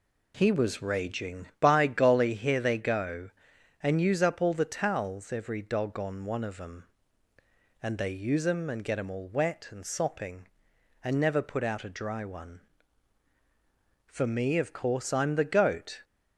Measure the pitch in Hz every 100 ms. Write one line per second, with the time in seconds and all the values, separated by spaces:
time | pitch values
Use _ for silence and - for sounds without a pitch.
0 | _ _ _ - 202 180 113 - 101 101
1 | 92 - 92 90 92 _ 147 151 147 123
2 | 127 123 120 110 127 135 123 113 113 110
3 | 92 87 92 _ _ _ _ _ 147 156
4 | 180 185 175 170 175 160 151 - 208 170
5 | 101 98 - 117 107 110 107 110 107 104
6 | 98 95 98 117 107 92 87 85 - _
7 | _ _ _ _ _ _ _ _ 113 107
8 | 98 95 107 151 160 175 160 113 107 104
9 | 95 95 92 117 165 - - 101 92 -
10 | 160 - 98 90 90 _ _ _ _ _
11 | 127 139 151 147 139 143 117 107 104 92
12 | 107 110 104 90 85 87 _ _ _ _
13 | _ _ _ _ _ _ _ _ _ _
14 | _ - 123 117 123 165 135 - 123 127
15 | - 135 143 151 147 196 165 82 - -
16 | - _ _